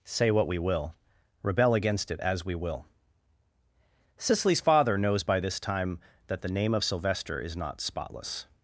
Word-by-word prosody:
Say 110 Hz, +3 st, +2 dB
what 110 Hz, 0 st, +3 dB
we 90 Hz, -1 st, -2 dB
will, 85 Hz, -3 st, -2 dB, 0.5 s
rebel 120 Hz, +5 st, +4 dB
against 105 Hz, -2 st, 0 dB
it -, -, -5 dB
as 95 Hz, -1 st, -2 dB
we 90 Hz, -2 st, -4 dB
will, 85 Hz, -1 st, -6 dB, 1.3 s
Cicely's 205 Hz, -7 st, +3 dB
father 145 Hz, -10 st, +5 dB
knows 100 Hz, -1 st, +1 dB
by 95 Hz, -, +2 dB
this 95 Hz, 0 st, -3 dB
time 90 Hz, -3 st, -3 dB, 0.3 s
that -, -, -5 dB
the 95 Hz, -, -4 dB
name 105 Hz, +4 st, +1 dB
of 105 Hz, -, +2 dB
Sylvester 95 Hz, 0 st, -1 dB
is 85 Hz, 0 st, -7 dB
not 80 Hz, -6 st, -7 dB
spotless." -, -, -6 dB
95 Hz, 165 wpm, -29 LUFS, 90-110 Hz, 1.3 s, father